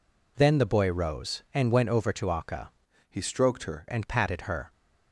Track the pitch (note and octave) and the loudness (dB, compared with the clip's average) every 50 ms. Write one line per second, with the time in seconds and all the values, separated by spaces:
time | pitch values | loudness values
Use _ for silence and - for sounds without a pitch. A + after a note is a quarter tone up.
0 | _ _ _ _ _ _ _ - C#3+ D3 D#3 C#3+ B2 G2 - G#2 G2 F#2+ E2+ F2 | _ _ _ _ _ _ _ 4 4 6 6 4 2 4 4 2 2 2 2 0
1 | E2+ D#2+ D2+ B1 - - - - _ _ - C#3+ C3 A#2 A2+ B2 B2 G2 A#2 A2+ | -2 -2 -4 -6 -8 -10 -10 -12 _ _ -2 0 2 4 4 4 4 4 0 0
2 | - A2 F#2+ - - F#2 E2+ E2 - - E2 - - - _ _ _ _ _ _ | 0 0 -4 -2 -2 -2 -2 -4 -4 -8 -10 -10 -10 -14 _ _ _ _ _ _
3 | _ _ _ G2+ F#2+ - - - C3 B2+ B2 - - - D#2 - - - - A#2 | _ _ _ -8 -8 -6 0 2 2 2 0 -2 -10 -12 -12 -12 -12 -8 -6 -6
4 | G#2+ - - B2 G#2 - F2+ - - - F2 C#2+ - - _ _ _ _ _ _ | -6 -2 -2 -2 0 0 -4 -8 -6 -6 -6 -6 -8 -12 _ _ _ _ _ _
5 | _ _ | _ _